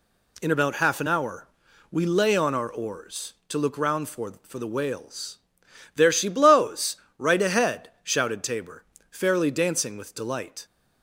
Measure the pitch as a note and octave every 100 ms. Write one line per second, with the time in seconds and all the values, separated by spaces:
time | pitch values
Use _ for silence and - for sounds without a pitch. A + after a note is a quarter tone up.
0 | _ _ _ - D#3+ D3+ C#3+ - D#3+ C3+
1 | D3+ E3+ B2 F2+ - _ _ _ _ D#3
2 | F3 F3+ G#3+ G3+ D3+ C3 A#2 B2 A2 F2+
3 | - - - _ _ D3+ D3 C#3 D3 D3+
4 | C#3+ - G#2+ - _ B2+ A#2 B2 C#3+ G#2+
5 | - - - - _ _ _ - - -
6 | E3 D#3 G3+ F#3 D4 C#4+ C3+ E2+ - -
7 | _ _ C#3 F3+ F#3+ G3+ A3 G#2 - _
8 | - C#3+ A#2+ G#2+ A2 A2+ D#2+ - _ -
9 | _ - F#3 F#3 D#3 C#3 F3 D#3+ A#2+ G#2
10 | G2 - A2+ B2+ F2+ - - _ _ _